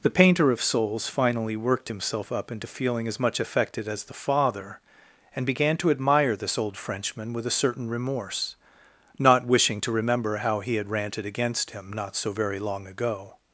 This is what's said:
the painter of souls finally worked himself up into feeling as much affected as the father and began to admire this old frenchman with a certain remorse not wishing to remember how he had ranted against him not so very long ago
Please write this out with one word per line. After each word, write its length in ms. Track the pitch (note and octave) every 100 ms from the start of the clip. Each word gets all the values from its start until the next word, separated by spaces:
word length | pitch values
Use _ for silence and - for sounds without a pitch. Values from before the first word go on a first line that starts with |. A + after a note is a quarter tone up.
the 60 | -
painter 400 | - F#3 F3+ C#3+
of 140 | A#2
souls 440 | - B2 G#2+ A2 -
finally 480 | - B2 A#2+ A2
worked 340 | A2 A#2 B2+ -
himself 440 | G#2 - A2 G2
up 180 | A#2 -
into 180 | A2 A2+
feeling 380 | - B2+ A#2 A2+
as 140 | G#2
much 200 | B2 -
affected 480 | A2+ C3+ A2 - G#2+
as 160 | G#2+
the 100 | -
father 640 | - - C#3+ C3+ G2+ G2 G#2 _ - - _ _ -
and 100 | B2+
began 300 | B2+ D3 D#3+
to 120 | F3
admire 460 | C3+ C3+ D3 C#3 G2+
this 220 | G2 -
old 200 | G#2+ G2
frenchman 560 | - G2 - - A2
with 120 | A#2 A#2+
a 40 |
certain 400 | - C3 B2 A2+
remorse 680 | A#2 B2+ C3+ G2 - - - _ _ - _ _ -
not 280 | C3 B2+ B2
wishing 360 | B2 - G#2
to 100 | B2
remember 460 | A2+ A2+ A#2+ A2 G#2
how 220 | A2+ G#2+
he 160 | G2+ A2
had 120 | G2+
ranted 380 | G#2+ G#2 - G#2
against 460 | G2+ A#2+ A#2 -
him 200 | G#2 F#2+
not 240 | G#2 G2 -
so 160 | A2
very 280 | G2+ G#2 G2
long 280 | G#2 G2 F#2+
ago 460 | F#2+ A#2+ G2+ G2 - _